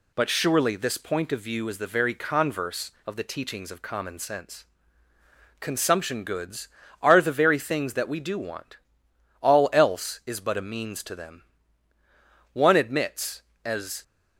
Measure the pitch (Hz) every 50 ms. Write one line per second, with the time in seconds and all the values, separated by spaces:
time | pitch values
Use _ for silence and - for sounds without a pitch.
0 | _ _ _ - 117 - - - - 170 160 160 135 117 104 95 127 123 - -
1 | _ - 156 156 165 - 147 117 101 113 113 113 110 110 101 95 104 95 104 117
2 | 120 120 113 _ - - 151 151 156 147 110 95 87 87 - - - - _ _
3 | _ 107 104 110 110 - - 143 131 - - 101 92 90 92 87 - - 113 104
4 | 95 90 87 82 - - 107 95 85 _ - - - _ _ _ _ _ _ _
5 | _ _ _ _ _ _ _ _ _ _ _ _ - 160 135 123 - - 170 190
6 | - - 131 113 98 - 101 90 87 90 107 113 - _ _ - - - - _
7 | - 143 165 185 151 160 139 127 156 160 156 143 - - 165 151 143 131 117 127
8 | 120 - 147 165 139 160 202 190 107 87 82 82 - _ - _ _ _ _ _
9 | _ _ _ _ _ _ _ _ - 131 143 147 143 - - 147 156 110 90 -
10 | - - - - _ 123 117 98 92 110 104 101 98 101 113 113 113 110 101 -
11 | - - 98 87 82 80 82 85 _ _ _ _ _ _ _ _ _ _ _ _
12 | _ _ _ _ _ _ _ _ _ _ _ 123 139 165 190 165 123 110 127 147
13 | 117 85 _ - - - - - _ _ _ _ _ 113 113 104 98 95 - -
14 | - _ _ _ _ _ _